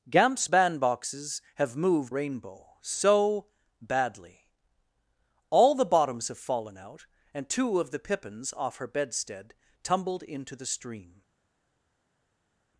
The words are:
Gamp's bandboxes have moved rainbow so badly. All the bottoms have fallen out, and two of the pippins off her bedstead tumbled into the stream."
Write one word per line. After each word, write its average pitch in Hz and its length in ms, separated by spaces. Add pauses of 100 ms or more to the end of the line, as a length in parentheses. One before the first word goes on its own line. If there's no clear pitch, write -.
Gamp's 226 380
bandboxes 147 960 (160)
have 127 200
moved 151 380
rainbow 123 720
so 208 680 (360)
badly. 110 680 (1000)
All 233 240
the 254 100
bottoms 147 440
have 120 100
fallen 107 400
out, 104 260 (300)
and 139 120
two 240 320
of 151 120
the 139 80
pippins 123 560
off - 240
her 131 80
bedstead 113 680 (300)
tumbled 185 400
into 139 340
the 123 100
stream." 101 500 (1600)